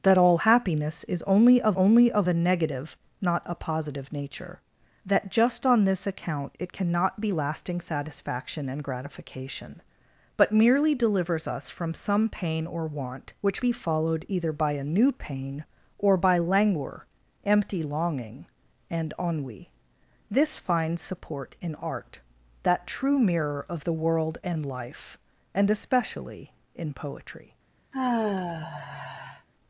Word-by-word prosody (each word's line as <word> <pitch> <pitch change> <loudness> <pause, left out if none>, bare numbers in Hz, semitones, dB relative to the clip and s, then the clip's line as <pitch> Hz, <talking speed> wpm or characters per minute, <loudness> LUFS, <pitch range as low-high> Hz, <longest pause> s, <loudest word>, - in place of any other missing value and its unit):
That 190 -1 +7
all 180 -2 +7
happiness 165 -9 +3
is 180 - -3
only 235 +6 +7
of 215 -5 +2
only 225 +6 +6
of 205 -4 +2
a 180 - +3
negative 165 -5 0 0.3
not 175 -1 +1
a 175 - -4
positive 150 -5 -5
nature, 150 +5 -8 0.5
that 195 +1 +1
just 230 +4 +2
on 240 -5 +6
this 190 0 0
account 155 -7 -4
it 180 0 -6
cannot 185 +2 0
be 215 -2 0
lasting 160 +2 -2
satisfaction 145 -3 -5
and 140 +3 -5
gratification, 130 0 -8 0.6
but - - +5
merely 260 +8 +5
delivers 180 - 0
us 135 -2 -4
from 165 -2 -4
some 210 +5 +1
pain 160 -5 -3
or 165 -1 -5
want 135 -4 -8
which 200 +3 0
be 245 - +3
followed 160 -5 -1
either 175 -5 -1
by 150 -1 0
a 140 -1 -4
new 215 - +3
pain, 135 - -8 0.3
or 200 -2 +4
by 185 0 +4
languor, 185 -3 +1 0.4
empty 205 -3 +2
longing, 145 -5 -4 0.4
and 165 -2 -3
ennui; 145 - -5 0.6
this 290 +8 +3
finds 170 -2 -1
support 150 -7 -6
in 165 -3 -5
art, - - -7 0.4
that 180 0 +2
true 280 +1 +1
mirror 160 - +1
of 170 -4 -6
the 170 - -1
world 160 0 0
and 165 -5 -3
life, 125 -3 -9 0.3
and 200 +1 +3
especially 245 +4 -1 0.2
in 160 -3 -6
poetry. 140 0 -11
170 Hz, 135 wpm, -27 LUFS, 150-195 Hz, 0.6 s, That